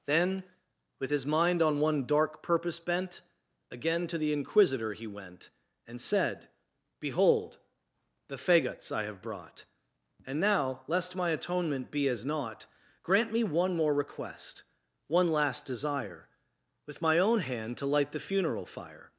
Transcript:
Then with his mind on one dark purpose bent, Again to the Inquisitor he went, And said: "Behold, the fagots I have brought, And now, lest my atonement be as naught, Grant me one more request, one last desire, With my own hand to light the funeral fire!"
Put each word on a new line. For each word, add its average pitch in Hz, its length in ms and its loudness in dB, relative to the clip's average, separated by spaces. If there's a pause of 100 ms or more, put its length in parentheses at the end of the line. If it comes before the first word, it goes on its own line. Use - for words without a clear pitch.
Then 185 380 2 (560)
with 135 120 -2
his 139 160 2
mind 165 360 2
on 151 180 4
one 151 260 2
dark 151 380 0
purpose 170 360 -2
bent, 180 420 -4 (500)
Again 165 360 -2
to 170 100 -4
the 151 160 0
Inquisitor 135 600 2
he 110 140 -8
went, 98 420 -12 (360)
And 120 140 -10
said: 139 480 0 (520)
"Behold, 139 580 2 (720)
the 180 100 -8
fagots 151 540 0
I 110 120 -4
have 101 180 -8
brought, 95 440 -10 (600)
And 139 140 -4
now, 160 480 0
lest 175 280 0
my 180 140 0
atonement 156 640 -2
be 143 160 0
as 113 160 0
naught, 131 420 -4 (380)
Grant 208 280 2
me 226 120 2
one 175 320 2
more 151 180 2
request, - 680 -4 (440)
one 170 240 4
last 147 340 0
desire, 123 600 -4 (580)
With - 160 -10
my 160 160 4
own 214 220 4
hand 120 380 -4
to 143 80 -4
light 143 260 2
the 156 80 -4
funeral 147 460 -2
fire!" 80 420 -12 (100)